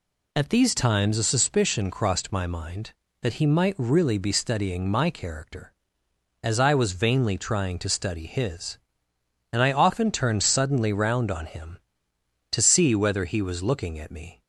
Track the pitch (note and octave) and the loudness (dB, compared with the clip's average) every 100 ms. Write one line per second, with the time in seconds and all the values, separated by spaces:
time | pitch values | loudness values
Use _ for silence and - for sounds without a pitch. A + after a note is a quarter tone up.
0 | _ _ _ D3 C#3+ A#3 B3+ - B2 G#2 | _ _ _ -4 2 4 4 2 2 4
1 | G#2 G#2+ A2 C3+ - G#3 G3+ - G2 - | 2 2 0 0 0 0 0 0 -4 -2
2 | G#2+ F2+ - G2 F2 E2+ E2 F#2 A2 _ | 0 0 -2 -4 -4 -6 -8 -10 -12 _
3 | _ _ A#2+ - D3+ D#3 F#3+ G3 A#2 D#3+ | _ _ -6 0 2 4 2 0 2 2
4 | D#3 G#2 G2 - - A2 G2 F2+ F#2+ G#2+ | 2 0 0 -2 -2 -2 -2 -2 -2 0
5 | E3+ - F2 D#2+ - D2+ - _ _ _ | 0 -4 -10 -10 -12 -16 -16 _ _ _
6 | _ _ _ _ A#2 A2 C3+ D3 A2 F2+ | _ _ _ _ -2 2 4 4 0 0
7 | A2+ C3 A#2 F#2 - G#2+ F#2+ F2+ F#2+ - | 2 2 2 -2 -2 -2 -2 -4 -4 -4
8 | G2+ E2 E2 - A2+ F2 - - _ _ | -4 -6 -6 -4 -4 -6 -12 -14 _ _
9 | _ _ _ _ _ A#2 C3 C#3 F3+ - | _ _ _ _ _ 2 2 6 4 4
10 | A3+ - B2 G#2+ - - C#3 C#3 A2 G2+ | -2 0 0 2 2 2 2 2 2 2
11 | G#2+ B2 A2 F2+ D#2+ F2 D#2+ F2+ _ _ | 2 0 -2 -4 -8 -12 -14 -16 _ _
12 | _ _ _ _ _ - - - E3 G#2+ | _ _ _ _ _ 2 4 4 4 4
13 | G#2 G2 F2 A2 F#2 F2 G2 C#3 F2 D#2 | 2 0 -2 -2 -2 -2 -2 -2 -4 -8
14 | D#2 E2 E2+ - | -12 -14 -16 -20